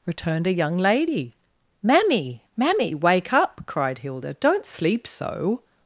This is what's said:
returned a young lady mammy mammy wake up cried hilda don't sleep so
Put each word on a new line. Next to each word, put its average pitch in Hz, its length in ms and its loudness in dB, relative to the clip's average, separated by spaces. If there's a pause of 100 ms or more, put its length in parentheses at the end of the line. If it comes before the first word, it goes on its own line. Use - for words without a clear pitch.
returned 165 420 -2
a 190 60 2
young 170 240 0
lady 208 580 0 (480)
mammy 220 600 2 (140)
mammy 247 380 0
wake 175 360 2
up 285 340 0
cried 131 340 -4
hilda 139 360 -8
don't 349 300 2
sleep 202 400 -2
so - 560 -4 (240)